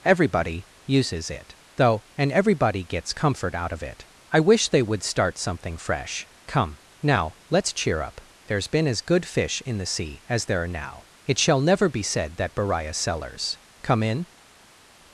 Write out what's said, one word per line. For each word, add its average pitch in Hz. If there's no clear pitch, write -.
Everybody 101
uses 127
it, -
though, 117
and 143
everybody 139
gets -
comfort 120
out 87
of 82
it. -
I 156
wish 202
they 151
would 107
start -
something 85
fresh. -
Come, 87
now, 107
let's 175
cheer 82
up; -
there's 104
been 156
as 117
good 175
fish -
in 117
the 95
sea 78
as 120
there 92
are 85
now. 73
It 135
shall 139
never 185
be 123
said 82
that 92
Beriah 85
Sellers -
Come 117
in?" 113